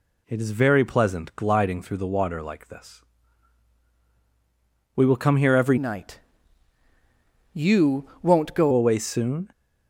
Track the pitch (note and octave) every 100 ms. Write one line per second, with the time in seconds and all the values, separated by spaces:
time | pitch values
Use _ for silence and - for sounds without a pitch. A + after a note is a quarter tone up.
0 | _ _ _ A2 A2 G#2+ C3+ C#3 B2 B2
1 | G#2+ F#2 D#2+ - G#2 G#2+ G2 F2+ - G2
2 | F#2 G2 F#2 E2+ D#2 D2+ - - - -
3 | _ _ _ _ _ _ _ _ _ _
4 | _ _ _ _ _ _ _ _ _ -
5 | C3 B2 D3 C#3+ C#3 C3 B2+ C3 C3 G2+
6 | - - _ _ _ _ _ _ _ _
7 | _ _ _ _ _ E3 D#3+ G#3+ D3 C3+
8 | C#3 - D#3+ E3+ D3+ - D3+ B2+ A#2 A2
9 | - - A#2 D3 G3 _ _ _